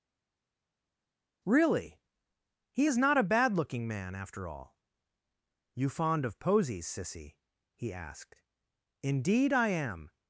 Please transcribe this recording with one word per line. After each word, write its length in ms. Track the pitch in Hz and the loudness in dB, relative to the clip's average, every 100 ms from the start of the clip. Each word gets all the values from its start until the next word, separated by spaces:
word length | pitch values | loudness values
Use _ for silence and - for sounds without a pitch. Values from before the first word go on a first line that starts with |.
| _ _ _ _ _ _ _ _ _ _ _ _ _ _ | _ _ _ _ _ _ _ _ _ _ _ _ _ _
Really! 560 | 180 262 320 151 78 - _ _ _ _ _ _ _ | 2 6 6 2 -2 -20 _ _ _ _ _ _ _
He 160 | - | 0
is 140 | 302 240 | 2 4
not 180 | 269 285 | 4 4
a 60 | |
bad 340 | 185 220 254 190 | 4 2 4 2
looking 300 | 143 120 113 | -2 -4 -4
man, 280 | 104 92 | -4 -6
after 320 | 95 95 - 87 | -8 -10 -8 -8
all. 300 | 71 65 _ _ _ _ _ _ _ _ _ _ | -10 -14 _ _ _ _ _ _ _ _ _ _
"You 160 | - 135 | -4 -4
fond 380 | - 160 160 131 | 0 0 0 -2
of 120 | - | -4
posies, 480 | 170 214 147 92 80 | 0 2 2 -6 -8
sissy?" 520 | - 90 85 73 _ _ _ _ | -10 -10 -12 -16 _ _ _ _
he 160 | _ 117 | _ -8
asked. 520 | 90 80 - - - _ _ _ _ _ _ | -6 -8 -12 -20 -20 _ _ _ _ _ _
"Indeed 500 | 139 139 131 226 277 | -2 0 2 2 2
I 180 | 262 226 | 2 2
am!" 420 | 175 131 87 76 _ | 0 -2 -6 -12 _